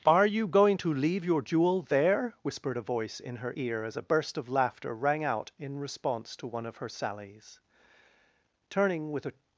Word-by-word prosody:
"Are 170 +6 +9
you 215 +1 +1
going 200 +1 +7
to 170 -2 -1
leave 155 +7 +1
your 170 -5 +2
jewel 175 +3 +3
there?" 195 - +3
whispered 140 -2 -4
a 120 - -3
voice 115 -1 -4
in 125 - -10
her 120 +1 -6
ear 115 -5 -3
as 110 0 -7
a - - -4
burst 155 -1 +1
of 125 - -6
laughter 130 -2 0
rang 145 +6 +1
out 110 -6 -2
in 140 -2 -9
response 135 -4 -5
to - - -10
one 115 -1 -6
of 115 - -9
her 120 - -8
sallies. 105 0 -9 1.1
Turning, 180 -6 +1
with 140 -2 -5
a - - -6
140 Hz, 195 wpm, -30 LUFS, 120-170 Hz, 1.1 s, Are